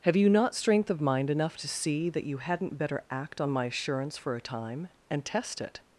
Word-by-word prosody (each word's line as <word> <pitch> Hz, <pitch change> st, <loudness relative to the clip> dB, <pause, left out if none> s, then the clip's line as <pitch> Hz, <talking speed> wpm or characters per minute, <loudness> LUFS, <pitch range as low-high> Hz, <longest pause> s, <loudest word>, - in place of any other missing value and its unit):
Have 175 Hz, -1 st, +4 dB
you 200 Hz, +1 st, +8 dB
not 215 Hz, +5 st, +6 dB
strength 210 Hz, -1 st, +4 dB
of 195 Hz, -6 st, 0 dB
mind 135 Hz, -1 st, +2 dB
enough 155 Hz, +2 st, +1 dB
to 145 Hz, -, -7 dB
see 155 Hz, +3 st, 0 dB
that 160 Hz, -2 st, -3 dB
you 145 Hz, -1 st, -4 dB
hadn't 175 Hz, +3 st, -3 dB
better 145 Hz, -2 st, -2 dB
act 135 Hz, +4 st, -5 dB
on 140 Hz, -, +1 dB
my 130 Hz, -2 st, +1 dB
assurance 135 Hz, +3 st, -2 dB
for 135 Hz, -4 st, -4 dB
a 120 Hz, -, -5 dB
time, 120 Hz, +7 st, -7 dB, 0.2 s
and 145 Hz, -2 st, -2 dB
test 215 Hz, +5 st, -3 dB
it? -, -, -9 dB
150 Hz, 230 wpm, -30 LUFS, 135-175 Hz, 0.2 s, you